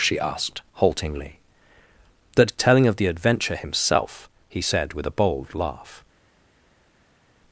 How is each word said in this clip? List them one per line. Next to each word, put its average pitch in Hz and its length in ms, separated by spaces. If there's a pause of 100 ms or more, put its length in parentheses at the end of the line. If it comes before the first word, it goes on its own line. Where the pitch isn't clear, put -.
she - 180
asked - 440 (100)
haltingly. 76 640 (960)
"That 120 240
Telling 127 320
of 101 80
the 101 100
adventure 87 480
himself," - 760 (200)
he 90 140
said 78 320
with 76 100
a - 60
bold 73 440
laugh. - 480 (1500)